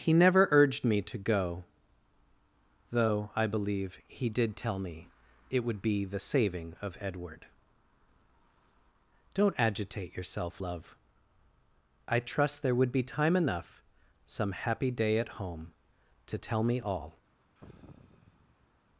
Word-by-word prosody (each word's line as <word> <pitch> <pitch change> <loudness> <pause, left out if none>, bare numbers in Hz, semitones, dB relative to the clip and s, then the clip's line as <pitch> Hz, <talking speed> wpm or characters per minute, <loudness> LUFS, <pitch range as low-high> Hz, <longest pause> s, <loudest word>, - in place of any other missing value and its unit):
He 160 - +3
never 185 +3 +8
urged 145 -2 +6
me 105 -5 +3
to 105 +4 -7
go; 95 -4 0 1.3
though, 110 -3 +1
I 110 - +3
believe, 100 -3 -3
he 125 -3 -3
did 110 -1 0
tell 95 - -3
me 85 -2 -9 0.4
it 130 - +3
would 115 -3 -3
be 100 -1 0
the 100 +1 -5
saving 90 - 0
of 100 -3 -7
Edward." 90 -5 -8 1.9
"Don't 200 0 +2
agitate 105 -4 -1
yourself, 90 0 -3
love. 90 -3 -8 1.1
I 120 - +3
trust 145 +4 0
there 130 -2 +3
would 130 0 +3
be 130 0 +1
time 150 +7 +2
enough, 130 - -2 0.4
some 100 - -2
happy 115 +6 -1
day 110 -2 +1
at 115 - -6
home, 85 -5 -9 0.5
to - - -5
tell 110 -1 -2
me 120 +2 +1
all. 90 -8 -6
110 Hz, 125 wpm, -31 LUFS, 95-125 Hz, 1.9 s, never